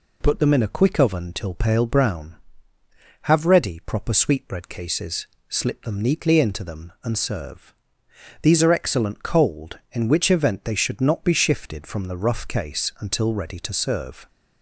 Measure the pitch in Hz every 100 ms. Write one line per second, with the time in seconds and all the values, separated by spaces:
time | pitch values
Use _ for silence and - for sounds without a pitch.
0 | _ _ 147 143 147 143 110 - 190 -
1 | 120 92 87 - 98 90 110 113 120 139
2 | 123 85 76 - - - _ _ _ _
3 | _ _ - 156 160 185 110 82 - 107
4 | - 113 - 139 _ 90 - - 87 -
5 | 87 - - _ _ - 123 - 117 101
6 | 113 156 160 165 113 95 85 80 85 _
7 | 120 113 - 95 69 - _ _ _ _
8 | _ _ - - 151 165 165 170 - 127
9 | 104 - - 170 127 76 80 - _ 117
10 | 113 165 - 180 143 98 - 107 - -
11 | 131 165 - 160 - - - 76 - 107
12 | 92 90 107 117 - 117 78 76 - -
13 | 101 - 113 110 82 90 - - - 101
14 | 65 - - _ _ _